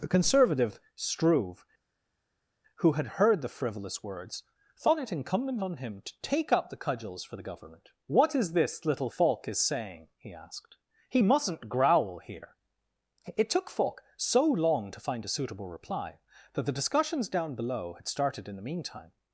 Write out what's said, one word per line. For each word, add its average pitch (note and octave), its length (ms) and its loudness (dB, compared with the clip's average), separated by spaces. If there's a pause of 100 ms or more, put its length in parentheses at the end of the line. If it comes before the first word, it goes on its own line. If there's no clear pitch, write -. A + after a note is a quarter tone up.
The - 160 2
conservative F3 600 4 (160)
Struve, C3 680 0 (1160)
who D#3+ 160 4
had C3 260 -6
heard G3+ 220 4
the B2 60 -4
frivolous G#2 540 -6
words, F#2 400 -10 (400)
thought D#4+ 160 4
it C4 140 -6
incumbent G#3+ 500 -2
on F3+ 160 -4
him G#2+ 240 -8
to - 180 -16
take D#4 320 -2
up G3 180 2
the D#3 60 -10
cudgels A2 480 -6
for - 120 -12
the G2 80 -12
Government. E2+ 460 -12 (180)
"What B3+ 260 4
is F#3+ 200 0
this, D#3 300 2
little C#3 260 0
Falk C3 420 0
is G#2+ 100 -4
saying?" G2 480 -4 (100)
he G2 160 -14
asked. - 440 -16 (320)
"He B3+ 120 2
mustn't F#3+ 520 2
growl B2+ 480 2
here." - 360 -14 (800)
It G#3+ 140 2
took - 220 0
Falk - 320 -2 (160)
so - 260 2
long D#3+ 460 2
to - 100 -14
find A#2 240 -4
a G#2 100 -6
suitable G#2 340 -6
reply F2+ 500 -8 (340)
that B2+ 140 -2
the C3+ 120 -2
discussions D4 520 0
down E3 240 -2
below A2+ 400 -4
had - 120 -14
started C#3 400 -2
in G2+ 100 -8
the G2+ 120 -10
meantime. D3 440 -8 (200)